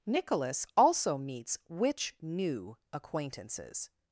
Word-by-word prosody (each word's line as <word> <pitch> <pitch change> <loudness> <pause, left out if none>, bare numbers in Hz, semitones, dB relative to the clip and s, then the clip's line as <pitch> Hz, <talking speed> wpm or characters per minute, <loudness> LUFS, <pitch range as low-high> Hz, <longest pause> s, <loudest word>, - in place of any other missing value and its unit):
Nicholas 300 - 0
also 310 - +7
meets 130 -4 -4
which 250 +12 0
new 160 - -4 0.2
Acquaintances. 150 -2 -6
160 Hz, 85 wpm, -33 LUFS, 135-215 Hz, 0.2 s, also